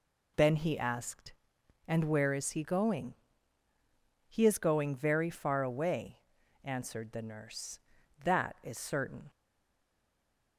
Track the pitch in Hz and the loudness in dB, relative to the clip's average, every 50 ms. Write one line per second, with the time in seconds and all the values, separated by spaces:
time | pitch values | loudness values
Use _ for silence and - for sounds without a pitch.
0 | _ _ _ _ _ _ _ - 151 151 160 151 160 165 143 120 120 123 120 120 | _ _ _ _ _ _ _ 6 6 6 6 4 0 -2 -2 0 0 -2 -2 -2
1 | - - - - - - - _ _ _ _ _ _ _ _ _ _ - 165 165 | -6 -10 -12 -14 -18 -20 -20 _ _ _ _ _ _ _ _ _ _ 0 0 2
2 | 160 151 156 147 143 139 139 139 135 - - 160 151 - 180 185 208 226 196 135 | 2 2 2 4 4 2 2 0 -4 -4 -4 -4 -4 0 0 2 2 2 0 -2
3 | 123 123 - _ _ _ _ _ _ _ _ _ _ _ _ _ _ _ _ _ | -4 -8 -14 _ _ _ _ _ _ _ _ _ _ _ _ _ _ _ _ _
4 | _ _ _ _ _ _ - - 226 220 196 - - 170 156 151 147 143 143 123 | _ _ _ _ _ _ 2 6 6 6 6 6 2 2 2 2 2 -2 -2 0
5 | 143 151 151 160 165 170 160 - - 151 139 139 135 127 120 131 160 180 160 117 | 2 2 2 2 2 -2 -4 -4 -2 0 0 0 0 -2 -2 -2 0 0 0 -2
6 | 101 95 - _ _ _ _ _ _ _ _ _ - 143 131 127 120 - - 113 | -4 -10 -16 _ _ _ _ _ _ _ _ _ -8 -6 -6 -6 -6 -6 -8 -8
7 | 113 110 - 117 110 110 110 107 110 110 - - - - - - _ _ - - | -10 -6 -8 -8 -8 -8 -10 -12 -14 -12 -12 -12 -12 -12 -14 -16 _ _ -20 -20
8 | _ _ _ - - 170 185 160 - - - - - 135 120 - - - - 143 | _ _ _ -4 0 2 2 2 2 -2 -8 -12 -12 -12 -10 -10 -6 -4 -2 -2
9 | 131 - 139 - 147 147 _ _ _ _ _ _ _ _ _ _ _ _ _ _ | -2 -4 -8 -14 -14 -16 _ _ _ _ _ _ _ _ _ _ _ _ _ _
10 | _ _ _ _ _ _ _ _ _ _ _ | _ _ _ _ _ _ _ _ _ _ _